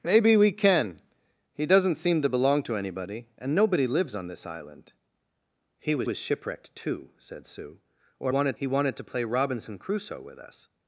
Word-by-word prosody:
"Maybe 220 +4 +6
we 210 0 +7
can. 180 - +2 0.5
He 150 - -3
doesn't 185 0 +5
seem 170 -2 +1
to 140 - +2
belong 135 +3 +2
to 115 - -4
anybody, 100 +3 -7
and 135 +4 -3
nobody 185 -10 +3
lives 140 - -1
on 90 -3 -6
this 90 - -12
island." 75 -3 -13 0.9
"He 155 - -1
was 130 - -2
was - - -3
shipwrecked - - -6
too," - - -6
said - - -15
Sue. - - -14 0.4
"Or 130 - -1
wanted 135 +1 +1
he 140 - -4
wanted 135 0 0
to - - -9
play 120 -1 -4
Robinson 120 -3 -2
Crusoe 205 - -6
with - - -17
us." - - -20
140 Hz, 180 wpm, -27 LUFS, 115-180 Hz, 0.9 s, we